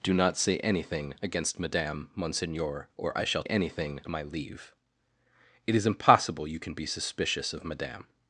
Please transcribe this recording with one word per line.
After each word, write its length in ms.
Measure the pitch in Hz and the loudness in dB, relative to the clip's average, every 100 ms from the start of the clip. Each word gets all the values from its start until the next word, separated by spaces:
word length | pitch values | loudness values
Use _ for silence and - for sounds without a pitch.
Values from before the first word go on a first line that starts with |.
"Do 100 | - | 4
not 240 | 92 92 - | 6 4 4
say 200 | - 92 | 0 2
anything 560 | 110 92 - 80 71 - | 2 0 0 -4 -4 -6
against 380 | 101 87 80 - | -4 -2 -4 -4
Madame, 500 | 85 87 76 76 71 | -2 0 -2 -6 -8
monseigneur, 720 | - 82 78 87 80 78 71 - - | -6 -4 -2 -2 -2 -2 -4 -10 -6
or 200 | - - | -4 -2
I 60 | |
shall 200 | - 85 | 0 -2
anything 560 | - 107 85 - 76 69 - | 0 0 0 -2 -4 -4 -6
my 140 | 80 | -6
leave. 520 | 73 78 69 - - _ _ _ _ _ _ _ - _ - | -4 -6 -6 -10 -16 _ _ _ _ _ _ _ -20 _ 2
It 100 | 113 | 4
is 100 | 104 | 4
impossible 600 | 101 - 123 - 78 76 | 4 6 6 6 -4 -4
you 140 | 80 | -4
can 140 | - | -6
be 120 | 76 78 | -6 -4
suspicious 680 | - - - 78 - - | -4 -4 0 0 0 -4
of 100 | 78 | -6
Madame?" 420 | 80 71 67 78 - _ | -6 -6 -6 -8 -14 _